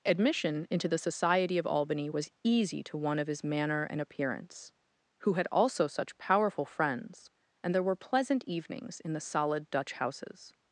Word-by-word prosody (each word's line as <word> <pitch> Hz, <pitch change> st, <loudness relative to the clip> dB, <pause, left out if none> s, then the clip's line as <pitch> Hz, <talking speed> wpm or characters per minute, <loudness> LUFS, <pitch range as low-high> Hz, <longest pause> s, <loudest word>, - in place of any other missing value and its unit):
Admission 180 Hz, -, +2 dB
into 180 Hz, -1 st, +1 dB
the 165 Hz, -1 st, +2 dB
society 175 Hz, +2 st, +2 dB
of 170 Hz, -, -1 dB
Albany 145 Hz, 0 st, 0 dB
was 150 Hz, +1 st, -3 dB
easy 230 Hz, -5 st, +2 dB
to -, -, -8 dB
one 150 Hz, 0 st, 0 dB
of 150 Hz, -, 0 dB
his 150 Hz, -1 st, -4 dB
manner 150 Hz, 0 st, 0 dB
and 150 Hz, -, -5 dB
appearance, 130 Hz, -, -5 dB, 0.5 s
who 205 Hz, -, +2 dB
had 180 Hz, -1 st, 0 dB
also 210 Hz, -, +4 dB
such -, -, -5 dB
powerful 195 Hz, -5 st, +3 dB
friends, 155 Hz, -, -3 dB, 0.3 s
and 175 Hz, +1 st, 0 dB
there 185 Hz, -, +4 dB
were 190 Hz, 0 st, +1 dB
pleasant 260 Hz, +4 st, +1 dB
evenings 245 Hz, +10 st, -7 dB
in 165 Hz, -, -6 dB
the 155 Hz, -, -3 dB
solid 150 Hz, 0 st, -1 dB
Dutch 135 Hz, -1 st, -2 dB
houses. -, -, -6 dB
165 Hz, 175 wpm, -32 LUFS, 150-190 Hz, 0.5 s, also